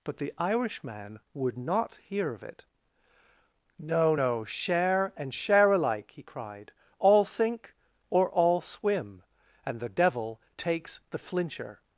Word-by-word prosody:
But 150 - -8
the 145 - -6
Irishman 170 - -3
would 130 -3 -3
not 185 - -2
hear 200 0 -3
of - - -15
it. - - -14 1.1
"No, 160 -1 +2
no, 125 -6 0
share 185 - 0
and 135 -3 -7
share 200 - +6
alike," 115 - 0
he - - -16
cried. 105 -1 -12 0.3
"All 205 +1 +7
sink 230 +2 -3 0.4
or 185 +1 +3
all 175 0 +3
swim, 160 - -4 0.4
and 115 - -5
the 120 - -5
devil 115 -11 0 0.2
takes 165 -1 -4
the - - -6
flincher." 175 -5 -6
170 Hz, 135 wpm, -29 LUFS, 125-195 Hz, 1.1 s, All